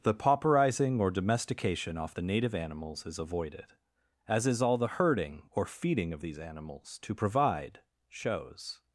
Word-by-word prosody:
The 110 - +3
pauperizing 140 -1 +4
or 95 -2 +3
domestication 95 -3 -1
off 80 -1 -7
the - - -6
native 105 +5 0
animals 80 -1 -7
is 80 - -9
avoided, 80 -1 -6 0.6
as 110 +4 +2
is 125 -1 +2
all 125 0 +5
the 120 0 +1
herding 135 - 0
or - - -1
feeding 165 - -2
of 80 - -11
these 80 -2 -8
animals 75 -3 -12
to - - -6
provide - - +1 0.3
'shows. - - -6
95 Hz, 155 wpm, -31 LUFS, 80-125 Hz, 0.6 s, all